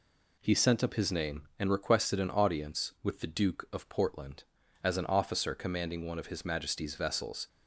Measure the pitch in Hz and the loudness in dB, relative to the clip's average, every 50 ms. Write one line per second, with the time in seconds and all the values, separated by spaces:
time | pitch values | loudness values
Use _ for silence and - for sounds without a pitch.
0 | _ _ _ _ _ _ _ _ - - 104 - - 127 120 - - 120 - - | _ _ _ _ _ _ _ _ 2 2 4 6 6 4 4 4 2 0 2 0
1 | 101 90 95 82 78 76 71 71 - - _ - 98 95 98 95 - - 117 107 | 0 2 0 0 -2 -2 -4 -8 -10 -14 _ -2 2 2 2 0 6 4 4 4
2 | - - 104 95 95 90 - 101 104 98 85 73 76 76 76 - - - _ _ | 6 0 0 0 -2 0 2 4 4 4 2 0 -4 -4 -6 -6 -6 -6 _ _
3 | - 101 - - - 85 82 - 101 92 85 - - _ - 92 - _ - - | -4 -4 -2 -2 -8 -6 0 2 2 2 2 -2 -10 _ -8 -10 -8 _ 0 0
4 | 98 - - - 71 69 69 - - _ _ _ _ _ _ _ - 92 87 92 | 0 0 0 -6 -10 -10 -12 -14 -18 _ _ _ _ _ _ _ -2 0 0 0
5 | 87 - 95 98 92 - - - - 85 69 - - 92 90 87 87 82 85 85 | 0 2 2 2 2 2 -4 -2 -2 -4 -4 -4 -4 -4 -2 -2 -2 -4 -4 -4
6 | 82 82 82 82 78 - 87 82 - 87 82 82 85 - - - 80 73 - - | -4 -4 -4 -6 -6 -6 -8 -6 -4 -4 -4 -2 -2 -4 -4 -4 -4 -6 -4 -4
7 | 80 76 - - - 55 - - - _ _ _ _ | -4 -2 -2 -4 -4 -6 -8 -10 -10 _ _ _ _